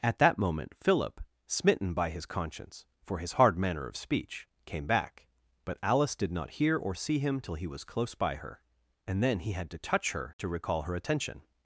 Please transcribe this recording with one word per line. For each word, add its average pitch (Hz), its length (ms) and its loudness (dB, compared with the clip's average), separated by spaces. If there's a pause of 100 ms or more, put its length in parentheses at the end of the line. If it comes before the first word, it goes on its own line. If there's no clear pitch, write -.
At 117 160 2
that 143 180 8
moment 82 380 0
Philip, - 460 2 (240)
smitten 98 480 2
by 82 160 0
his 80 160 -6
conscience - 640 -6 (160)
for 90 160 -4
his 87 140 -6
hard 113 240 6
manner 87 300 0
of - 80 -12
speech, - 520 -6 (180)
came 76 220 -6
back; - 400 0 (360)
but - 200 -4
Alice 131 320 2
did 92 160 0
not 85 200 -2
hear 156 260 2
or 95 180 -2
see 151 240 0
him 139 200 0
till 90 160 -6
he 82 120 -4
was 69 160 -8
close - 320 -4
by 80 200 0
her, - 280 -12 (420)
and 95 160 0
then 120 180 2
he 82 120 -4
had 90 200 -4
to 82 60 -10
touch - 360 -2
her 64 260 -6
to 104 80 -4
recall 82 360 -2
her 87 120 -2
attention. 87 480 -4 (220)